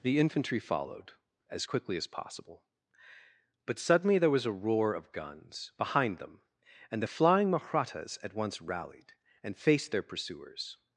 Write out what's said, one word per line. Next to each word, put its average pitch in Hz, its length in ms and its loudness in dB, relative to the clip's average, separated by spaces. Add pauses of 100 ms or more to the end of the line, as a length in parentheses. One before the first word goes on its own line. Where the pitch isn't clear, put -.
The 135 160 2
infantry 151 400 2
followed, - 520 -4 (380)
as - 180 -6
quickly 104 320 -2
as 78 100 -6
possible. - 560 -12 (1000)
But 117 140 -4
suddenly 185 380 4
there 165 120 6
was 131 160 2
a 101 140 -2
roar 110 340 2
of 82 180 -8
guns, 76 640 -12
behind 110 440 0
them; 78 200 -16 (500)
and 110 140 -2
the 110 40 0
flying 185 440 6
Mahrattas 143 720 -2
at 98 120 -8
once 107 280 -4
rallied, 82 520 -8 (280)
and 101 160 -8
faced 151 320 4
their 101 140 0
pursuers. - 720 -12 (200)